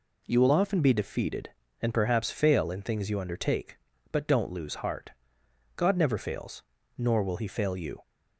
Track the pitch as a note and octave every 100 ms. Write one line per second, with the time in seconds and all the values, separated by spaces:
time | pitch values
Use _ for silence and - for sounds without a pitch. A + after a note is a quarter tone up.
0 | _ _ - A#2+ B2+ D#3 G3 F#3+ C#3 A2+
1 | G2 - F2 - - _ _ _ A#2 A2+
2 | A2 A#2 - - D#3 A#2+ E2+ F#2+ G#2 G#2+
3 | G2+ G2+ F2+ - - G2+ - - _ _
4 | _ D3 C#3+ C3 F#2+ F2+ D2+ - G2+ D#2+
5 | - - _ _ _ _ _ - F3 F3+
6 | D3 G#2+ - A#1+ - - _ _ _ -
7 | A#2+ A2+ F#2+ F2 G2 - G2 F#2 D#2+ A1
8 | _ _ _